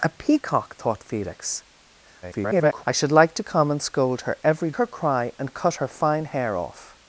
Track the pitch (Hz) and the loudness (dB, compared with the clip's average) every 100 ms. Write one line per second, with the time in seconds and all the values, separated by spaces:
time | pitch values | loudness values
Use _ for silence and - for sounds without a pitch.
0 | - - - 302 - 131 - - 120 107 | -2 -2 2 2 2 -2 -2 -4 -4 -4
1 | - 110 92 85 - - - - - - | -4 -6 -6 -8 -8 -8 -10 -20 -20 -20
2 | - - 90 107 196 196 156 - - - | -20 -18 -10 -4 0 4 2 2 -4 0
3 | 143 156 165 - 214 170 147 147 - - | 4 6 6 2 -2 0 2 0 -2 0
4 | 131 127 - - 156 156 165 143 240 - | 0 0 -4 0 0 0 -2 -2 -4 -2
5 | 156 131 120 - 135 - 180 - 135 - | -2 0 -2 -6 -10 -2 -4 -2 -6 -2
6 | 156 151 156 143 120 95 76 - - - | 0 0 -4 -4 -2 -2 -6 -10 -20 -20